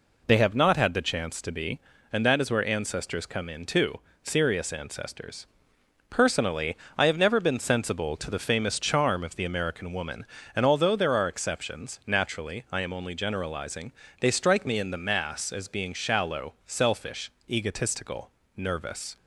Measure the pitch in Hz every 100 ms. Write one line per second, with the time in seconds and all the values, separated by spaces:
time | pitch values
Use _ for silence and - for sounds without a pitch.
0 | _ _ - 113 107 110 165 160 104 87
1 | 82 85 85 - - 82 80 131 _ _
2 | _ 107 117 143 135 113 101 107 104 92
3 | - 87 - 101 85 78 87 175 92 -
4 | _ _ - 156 151 92 - 78 71 -
5 | - - - - - _ _ _ _ _
6 | _ - 247 - 104 80 78 - - -
7 | 151 160 190 226 175 123 - 120 110 90
8 | 78 76 - 95 - 113 107 - - 147
9 | 143 90 85 - 90 90 85 - 90 90
10 | 82 58 - - - - 127 147 170 208
11 | 170 120 92 - - 82 - 76 - -
12 | - 101 95 - 78 95 - 92 90 92
13 | 90 85 101 101 82 76 71 - 98 -
14 | - _ 127 - 180 202 - 107 95 90
15 | 92 101 76 73 - 98 95 101 92 90
16 | - 110 87 78 67 _ - - 123 107
17 | - - - _ - 117 104 - 123 -
18 | - 60 - _ _ - 92 87 - -
19 | - -